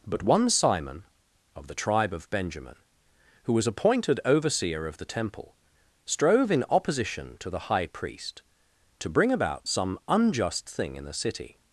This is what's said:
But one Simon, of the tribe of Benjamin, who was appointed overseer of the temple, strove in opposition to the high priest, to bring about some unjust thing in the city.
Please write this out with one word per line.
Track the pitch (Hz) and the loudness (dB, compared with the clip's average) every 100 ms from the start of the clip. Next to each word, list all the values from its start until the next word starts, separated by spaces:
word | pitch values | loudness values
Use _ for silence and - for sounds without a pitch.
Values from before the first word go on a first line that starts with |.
But | - 87 | -4 -2
one | 98 180 240 | 4 4 4
Simon, | - 139 92 69 73 - _ _ _ _ | 4 4 2 -2 -12 -18 _ _ _ _
of | - 73 | -18 -12
the | |
tribe | - - 107 107 | -6 0 2 2
of | 90 - | -4 -4
Benjamin, | 101 90 78 64 - _ _ _ _ _ _ | -4 -4 -6 -14 -18 _ _ _ _ _ _
who | - | 0
was | 113 110 | 2 2
appointed | 104 202 247 220 131 | 2 2 4 2 0
overseer | 123 151 151 - 90 78 80 | 4 2 2 -2 -2 -4 -6
of | 76 | -8
the | |
temple, | 87 113 110 - - _ _ _ _ _ | -8 -4 -4 -8 -16 _ _ _ _ _
strove | - - 147 233 247 | -8 2 4 4 4
in | 151 - | 0 2
opposition | 185 - 135 107 - 67 60 | 0 2 -2 -4 -6 -12 -12
to | 92 | -8
the | 87 - | -8 -2
high | 104 85 | -2 -2
priest, | - 85 - - - _ _ _ _ _ _ | -6 -10 -8 -14 -16 _ _ _ _ _ _
to | 87 | -2
bring | 80 226 | 2 2
about | 240 92 71 - | 2 0 -2 -4
some | - 95 92 - | -2 -2 -4 0
unjust | 196 233 135 90 - - | 4 4 2 0 -2 -8
thing | - 85 69 | -6 -6 -6
in | |
the | 71 | -10
city. | - 92 - 60 - _ | -4 -4 -4 -14 -16 _